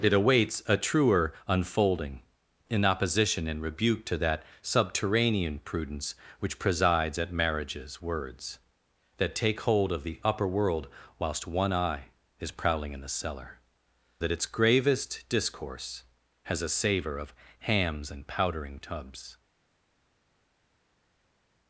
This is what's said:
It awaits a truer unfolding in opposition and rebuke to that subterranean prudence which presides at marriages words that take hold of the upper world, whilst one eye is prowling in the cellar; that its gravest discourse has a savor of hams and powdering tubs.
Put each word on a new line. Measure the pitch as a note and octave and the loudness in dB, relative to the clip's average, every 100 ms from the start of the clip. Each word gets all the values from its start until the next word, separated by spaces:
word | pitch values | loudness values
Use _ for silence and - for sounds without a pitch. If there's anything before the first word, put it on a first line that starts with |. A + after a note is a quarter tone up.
It | G#2+ | 6
awaits | G2 G#2+ B2+ G#2+ - - | 6 6 4 4 -2 0
a | G2 | 0
truer | - D#3 C3+ F#2 D#2+ - - | 2 4 4 4 2 -4 0
unfolding | F#2 F2+ - G2+ F2 D2 C2 _ _ _ _ _ | 0 2 2 2 2 -4 -8 _ _ _ _ _
in | A2 | 2
opposition | G2 F#2+ F#2 F2+ G#2+ - D#2+ | 2 2 2 2 2 0 -2
and | D#2 | -2
rebuke | D#2+ D2+ A#2 G#2+ | -4 0 2 2
to | - E2 | -2 0
that | E2 D#2 - - | 0 0 -6 -16
subterranean | - B2+ G2 - G2 A2 A#2 G#2 E2 D2 | 0 2 2 -2 0 2 2 2 -2 -4
prudence | - E2+ C#2+ D2 - - - - | -4 -4 -4 -6 -8 -10 -20 -6
which | G2 - | -6 0
presides | G2+ E2+ F2+ E2 D#2+ D#2+ | 0 4 4 4 2 -2
at | E2+ | -2
marriages | E2+ E2 D#2 D2 D2 C2+ - | 0 0 0 -4 -8 -10 -10
words | E2+ D#2+ C2+ B1+ - - _ _ _ _ _ - | -4 -4 -6 -12 -16 -16 _ _ _ _ _ -4
that | G2 | -4
take | - A2 G#2+ | 0 -2 0
hold | - G#2+ F#2+ | 2 2 2
of | E2+ | -2
the | E2 D#2+ | -4 -2
upper | A2 A2 F#2+ | -2 0 -2
world, | G2 G2+ D#2+ C#2+ - - _ | 0 0 0 -4 -16 -20 _
whilst | E2 D2+ - | -4 -4 -4
one | E2+ G2 | 0 2
eye | F2+ F2 D2 C#2 _ _ _ | 2 0 -4 -10 _ _ _
is | D#2+ | -12
prowling | - F2 D#2+ D2+ | -2 0 0 -4
in | C#2 | -10
the | C2+ | -10
cellar; | - D#2+ C#2 B1+ - _ _ _ _ _ _ | -8 -6 -8 -12 -20 _ _ _ _ _ _
that | E2 | -2
its | E2+ - | -2 -4
gravest | - A2+ B2+ C3 B2 - - - | 2 4 6 4 0 -4 -12 -2
discourse | A#2 - - C#2+ C2 - - _ _ _ _ | -2 -2 -8 -12 -10 -12 -14 _ _ _ _
has | - E2+ | -6 -4
a | E2 | -2
savor | - G#2+ F#2+ D2+ C#2+ | -2 0 0 -2 -6
of | D2+ - - _ | -8 -14 -20 _
hams | - G#2+ F2 D2+ D2 | 0 2 0 -2 -8
and | C#2+ | -12
powdering | - - F#2 D#2+ C#2+ C#2 | -10 0 0 0 -8 -12
tubs. | - E2 C2+ - - - _ _ _ _ _ _ _ _ _ _ _ _ _ _ _ _ _ _ _ _ _ _ | -10 -10 -10 -16 -20 -20 _ _ _ _ _ _ _ _ _ _ _ _ _ _ _ _ _ _ _ _ _ _